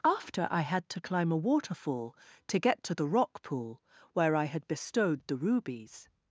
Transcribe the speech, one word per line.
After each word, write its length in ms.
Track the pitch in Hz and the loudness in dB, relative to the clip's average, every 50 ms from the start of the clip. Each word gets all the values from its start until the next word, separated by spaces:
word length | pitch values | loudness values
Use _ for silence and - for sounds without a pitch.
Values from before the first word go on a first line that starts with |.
| - | 4
After 440 | 311 381 440 - - - 190 170 - | 4 2 2 -4 -6 -2 -2 0 2
I 120 | - 170 | 2 0
had 280 | 156 135 180 185 180 _ | 0 2 0 -2 -2 _
to 120 | - 180 | -10 -10
climb 300 | - - 185 180 170 165 | -6 -2 0 2 2 2
a 60 | 165 | 2
waterfall 760 | 160 160 233 285 302 - - 175 - - 151 135 120 117 113 - - - - - - _ | 2 2 2 2 2 0 -2 -12 -6 -4 -4 -4 -4 -6 -10 -12 -18 -20 -20 -20 -20 _
to 100 | - - | -2 -2
get 240 | 185 - 240 - - - | 2 2 2 2 2 -4
to 120 | - 175 | -6 -2
the 120 | - 156 | -2 -2
rock 360 | 143 175 240 254 - _ - - | 2 2 2 2 0 _ -18 -10
pool 400 | - 151 127 117 113 113 - _ _ _ - - _ _ | -6 -6 -6 -6 -8 -12 -16 _ _ _ -20 -20 _ _
where 220 | 185 165 160 156 | 2 2 4 4
I 100 | 156 151 | 2 0
had 220 | 143 143 160 - | 0 -4 -6 -4
bestowed 540 | - 160 - - - - 240 208 180 156 135 _ | -4 -6 -6 -6 -4 0 2 2 2 0 -2 _
the 80 | - 143 | -6 -4
rubies. 760 | 127 147 202 247 247 - - 123 113 110 107 - - - _ _ _ _ _ | -2 0 0 0 0 0 -4 -10 -10 -12 -16 -20 -20 -20 _ _ _ _ _